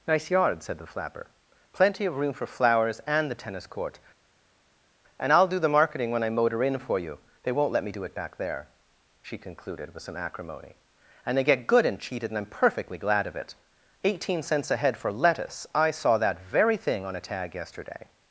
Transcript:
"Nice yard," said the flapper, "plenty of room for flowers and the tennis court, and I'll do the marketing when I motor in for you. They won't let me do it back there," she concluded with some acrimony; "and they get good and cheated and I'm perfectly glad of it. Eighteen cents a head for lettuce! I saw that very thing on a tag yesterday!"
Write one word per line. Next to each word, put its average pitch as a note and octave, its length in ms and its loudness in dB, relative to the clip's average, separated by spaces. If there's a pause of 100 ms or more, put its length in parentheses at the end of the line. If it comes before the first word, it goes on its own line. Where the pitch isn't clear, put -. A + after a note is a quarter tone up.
"Nice D#3 240 0
yard," D#3+ 320 2
said E2 160 -6
the D#2+ 80 -14
flapper, - 400 -8 (460)
"plenty G3+ 320 2
of D#3 120 -2
room C#3+ 160 0
for A#2 140 -6
flowers A#2 580 4
and D3+ 240 0
the B2 60 -4
tennis F#2+ 320 -10
court, E2+ 320 -6 (1200)
and C3+ 140 4
I'll F3+ 140 8
do F3+ 120 -2
the D#3 100 2
marketing D3 420 2
when A#2 120 0
I A2+ 60 0
motor A2+ 340 2
in C3+ 140 0
for A2 220 -2
you. D#2 200 -8 (220)
They C3 100 -4
won't C3 220 0
let G2+ 100 0
me G#2 80 -6
do G2 140 -8
it F2 100 -10
back E2+ 220 -8
there," D#2+ 320 -6 (540)
she - 160 -10
concluded D#2+ 560 -12
with E2 100 -14
some E2+ 140 -10
acrimony; E2 580 -10 (500)
"and B2+ 120 0
they C3 80 0
get B2+ 220 4
good A#3 180 6
and A#2 120 0
cheated A#2 320 -8
and G#2+ 80 -4
I'm G#2 80 -2
perfectly G#2+ 520 0
glad G2+ 280 0
of E2 120 -8
it. - 180 -10 (480)
Eighteen F3+ 380 0
cents C#3+ 280 -2
a B2+ 60 2
head B2 220 0
for G#2 160 -2
lettuce! D3+ 600 0
I D#3 180 2
saw A#2+ 260 2
that F#2+ 240 0
very G#3 340 2
thing G#2 300 -2
on F#2+ 100 -6
a F2+ 60 -6
tag F#2 340 -8
yesterday!" - 540 -10 (200)